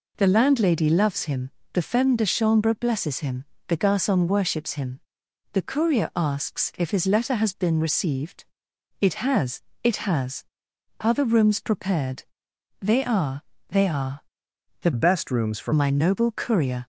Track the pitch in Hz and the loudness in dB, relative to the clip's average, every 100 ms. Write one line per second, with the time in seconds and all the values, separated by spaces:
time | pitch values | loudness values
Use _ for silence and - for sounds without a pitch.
0 | _ - 190 202 269 247 196 160 151 170 | _ 0 2 4 4 4 2 2 2 4
1 | 214 - - 131 127 _ - 180 - 247 | 2 -2 -4 -4 -6 _ -6 -4 -2 0
2 | 262 233 214 - 220 220 220 226 240 220 | 2 2 0 0 2 2 2 0 -2 -2
3 | 151 - 139 127 - - - 165 196 202 | -4 -4 -4 -6 -10 -20 -6 0 2 0
4 | - 185 175 202 185 156 - - 127 131 | 2 2 2 0 -2 -4 -6 -6 -6 -8
5 | _ _ _ _ _ 196 - 285 330 262 | _ _ _ _ _ -6 -4 -2 0 0
6 | 170 185 156 143 - - - - 170 196 | 0 -2 -2 -2 -6 -6 -8 -4 -2 -2
7 | 190 208 - 220 208 - 175 160 156 - | 0 -2 0 -2 -2 0 -2 0 -2 -2
8 | 170 135 143 - - _ _ _ _ _ | -2 -4 -6 -12 -20 _ _ _ _ _
9 | 196 - 254 254 131 - - - 156 - | -2 0 -2 0 0 -6 -18 -2 -2 -2
10 | 208 156 127 - _ _ _ _ _ _ | -2 -2 -2 -8 _ _ _ _ _ _
11 | 220 240 254 226 214 208 - 208 185 170 | 0 0 2 4 4 2 -2 -2 0 -2
12 | 131 131 - _ _ _ _ _ 196 247 | -2 -6 -14 _ _ _ _ _ 0 0
13 | 254 214 143 139 _ - _ 196 196 147 | 2 0 0 -6 _ -20 _ 0 0 0
14 | 135 139 _ _ _ _ _ _ 175 123 | -4 -8 _ _ _ _ _ _ -2 2
15 | 156 185 - 120 110 107 - 151 143 139 | 2 2 0 -2 0 -4 -2 0 2 2
16 | 165 196 233 - - 208 131 123 | 0 2 -2 -2 -2 0 0 -2